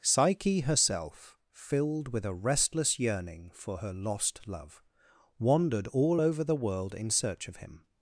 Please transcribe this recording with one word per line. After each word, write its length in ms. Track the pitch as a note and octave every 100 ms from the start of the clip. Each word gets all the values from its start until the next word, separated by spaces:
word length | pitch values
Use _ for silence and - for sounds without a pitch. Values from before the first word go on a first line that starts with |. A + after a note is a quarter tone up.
Psyche 580 | - - E3 G3 G3 F#3+
herself, 760 | C3+ D#3 - F#2+ D#2+ - - _ _
filled 560 | - - C#3+ D3+ D#3 C3+
with 180 | A#2
a 80 | G2+
restless 640 | F2+ G#2 C#3 - D#3+ D3+ -
yearning 540 | A#2+ G2+ F2 E2 E2+
for 240 | - - F#2
her 160 | G#2
lost 540 | F#2+ G#2 G#2 - - G#2+
love, 340 | F2 D2 - _ _ _ _ _ _
wandered 500 | A2+ D#3 E3+ A2 G2
all 340 | C3 D3+ E3+
over 240 | D#3+ D#3
the 120 | D#3 D3+
world 380 | A2+ F#2+ F#2+
in 160 | F#2+ A2
search 380 | - A2 E2+ -
of 80 | F#2+
him. 320 | - D#2 _ _